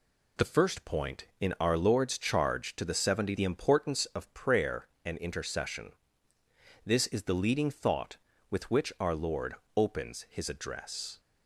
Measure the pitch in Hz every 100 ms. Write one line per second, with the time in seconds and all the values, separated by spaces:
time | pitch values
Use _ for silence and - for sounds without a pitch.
0 | _ _ _ - - - 180 - - 82
1 | 67 67 - _ 95 - 85 82 95 123
2 | 127 - - 98 69 62 - - 85 -
3 | - 101 101 98 95 87 - 147 - 135
4 | - - - - - 117 71 60 - _
5 | 85 82 85 82 - - - - 50 _
6 | _ _ _ _ _ _ - - - 123
7 | - 113 - 92 104 139 147 - 113 76
8 | - - _ _ _ 98 - 123 - -
9 | 92 80 82 76 64 - _ - 107 -
10 | 60 58 - - - - 67 62 - -
11 | - - _ _